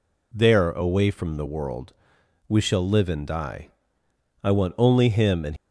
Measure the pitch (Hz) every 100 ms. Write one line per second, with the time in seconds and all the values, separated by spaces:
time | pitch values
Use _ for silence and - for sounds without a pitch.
0 | _ _ _ 104 113 107 85 - 90 95
1 | 101 - 85 76 71 78 69 62 65 _
2 | _ _ _ _ _ 107 - 98 92 107
3 | 90 78 73 80 71 50 - _ _ _
4 | _ _ _ _ 101 101 92 - 123 123
5 | 123 104 107 87 76 78 _